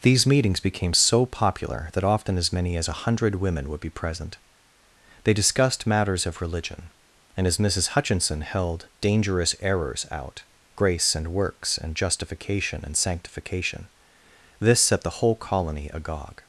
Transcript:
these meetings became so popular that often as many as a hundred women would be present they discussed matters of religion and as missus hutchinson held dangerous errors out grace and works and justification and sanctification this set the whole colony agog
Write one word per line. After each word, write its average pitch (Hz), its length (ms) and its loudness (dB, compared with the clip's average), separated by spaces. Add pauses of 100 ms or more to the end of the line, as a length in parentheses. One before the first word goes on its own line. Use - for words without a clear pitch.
these 123 240 6
meetings 127 340 4
became 92 360 -2
so 123 320 4
popular 80 680 -2
that 95 120 0
often 101 320 2
as 87 160 0
many 87 240 0
as 80 100 -2
a - 180 -8
hundred 113 300 2
women 85 320 -2
would 76 140 -8
be 82 80 -8
present 82 480 -8 (880)
they 107 80 4
discussed 127 520 2
matters 104 400 2
of 85 140 -6
religion 85 460 -6 (500)
and 92 100 0
as 87 140 2
missus 101 280 2
hutchinson 85 520 0
held 85 480 -4 (140)
dangerous 101 580 2
errors 90 500 -2
out 69 340 -10 (340)
grace 92 380 2
and 82 120 -4
works - 500 -2
and 80 200 -6
justification - 880 -4
and 73 100 -8
sanctification - 920 -4 (680)
this 117 220 6
set - 220 2
the - 180 -6
whole 113 160 4
colony 78 580 -2
agog 76 420 -8 (140)